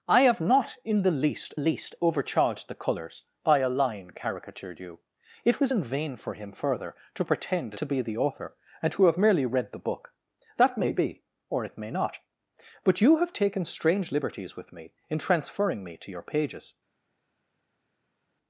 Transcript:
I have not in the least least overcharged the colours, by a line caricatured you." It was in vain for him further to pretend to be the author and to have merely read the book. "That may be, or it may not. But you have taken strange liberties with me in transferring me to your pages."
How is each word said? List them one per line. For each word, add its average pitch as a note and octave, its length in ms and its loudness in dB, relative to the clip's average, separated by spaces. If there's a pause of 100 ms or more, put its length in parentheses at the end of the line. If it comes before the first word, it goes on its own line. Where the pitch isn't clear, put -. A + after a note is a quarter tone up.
I G3+ 140 6
have A#3+ 200 4
not A3+ 420 2
in G#3 200 2
the F#3 80 4
least C#3 440 -2
least C#3+ 460 -2
overcharged D3+ 680 0
the - 80 -8
colours, F2 480 -4 (200)
by D3+ 160 4
a C3 100 2
line A#2 420 -2
caricatured F#2+ 680 -8
you." F2+ 200 -12 (460)
It A#3 140 2
was C4 140 0
in A3 120 0
vain C3+ 340 -4
for - 160 -8
him G2+ 200 -10
further G2+ 420 -4 (200)
to F3 100 -2
pretend C#3 540 -2
to - 80 -4
be C#3 160 0
the A2+ 160 -4
author B2 380 -2 (260)
and D#3+ 120 0
to G3 120 4
have F3 140 4
merely F#3 280 4
read A#2 240 -2
the G2 80 -10
book. - 340 -6 (440)
"That B3+ 200 4
may F#3+ 160 0
be, C#3 300 -2 (260)
or B2 160 -2
it - 120 -10
may G#2+ 120 -8
not. C#3+ 300 -4 (640)
But - 180 2
you D4+ 160 8
have F4 160 -2
taken G3 320 -2
strange F3+ 460 0
liberties A2+ 440 -4
with - 160 -12
me E2 220 -16 (160)
in D#3 80 -2
transferring D#3 680 -2
me E2+ 140 -12
to - 140 -14
your F2 120 -8
pages." C#3+ 520 -6 (1700)